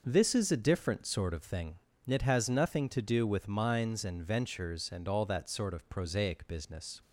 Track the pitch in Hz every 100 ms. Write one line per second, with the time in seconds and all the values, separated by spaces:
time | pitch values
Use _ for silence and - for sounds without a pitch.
0 | 127 147 226 247 208 139 110 170 - 107
1 | - - 92 82 - 92 82 85 _ _
2 | - 131 131 127 110 127 165 156 139 135
3 | 107 117 113 101 - 101 117 117 113 110
4 | 95 87 82 113 123 - 87 82 - 90
5 | 87 101 101 92 - - 101 87 - -
6 | 87 95 101 82 - 82 - 78 - -
7 | _